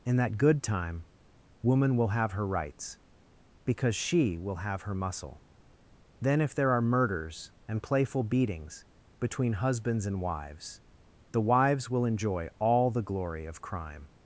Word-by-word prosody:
In 125 0 +1
that 120 -3 +1
good 145 +2 +5
time, 85 -5 -3 0.6
woman 130 +3 +4
will 120 -2 +3
have 110 0 0
her 105 +1 -3
rights 90 -6 -5 0.7
because 125 -2 +1
she 135 - +2
will 95 +2 -6
have 95 +1 -5
her 105 -1 -5
muscle. 95 -1 -6 0.8
Then, 140 +5 +3
if 145 -7 0
there 135 +2 +3
are 120 -1 +4
murders 110 -10 0 0.2
and 110 0 -3
playful 135 0 +1
beatings 105 -9 -2 0.3
between 120 -1 -1
husbands 115 -1 -1
and 100 -2 -3
wives, 75 -4 -7 0.5
the 115 - +2
wives 130 +3 +4
will 125 -1 +1
enjoy 105 -7 -1
all 120 +3 +4
the 120 +1 -1
glory 90 -6 -5
of 80 0 -12
crime. 75 -5 -10
110 Hz, 150 wpm, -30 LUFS, 90-125 Hz, 0.8 s, good